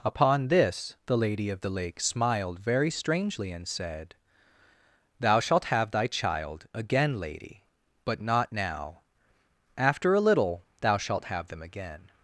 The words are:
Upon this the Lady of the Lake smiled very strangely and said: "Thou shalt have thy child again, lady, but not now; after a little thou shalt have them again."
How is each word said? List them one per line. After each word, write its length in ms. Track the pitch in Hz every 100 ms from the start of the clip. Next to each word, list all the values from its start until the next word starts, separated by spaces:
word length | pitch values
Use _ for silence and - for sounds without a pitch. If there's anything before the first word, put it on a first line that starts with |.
Upon 440 | 110 - 135 143 127
this 480 | 180 107 - - -
the 120 | - 123
Lady 320 | 110 104 101
of 120 | 95
the 80 | 101
Lake 300 | 95 90 -
smiled 600 | - 120 120 110 92 90
very 300 | 107 127 156
strangely 600 | - - 170 208 - 95
and 160 | 87 87
said: 480 | - 87 78 82 - _ _ _ _ _ _ _ _ _ _
"Thou 200 | 117 110
shalt 260 | - 170
have 260 | - 117 110
thy 160 | 107 117
child 580 | - 92 78 76 78 -
again, 460 | 113 110 127 147 120
lady, 440 | 80 78 - - _ _ _ _
but 160 | - 113
not 320 | 110 117 120
now; 500 | 107 92 76 73 80 _ _ _ _ _ _ _ -
after 380 | 131 143 180
a 60 | 202
little 440 | 214 185 95 87 _ _
thou 180 | 110 104
shalt 280 | - 98 -
have 220 | 90 82
them 140 | 80
again." 480 | 82 104 90 78 - _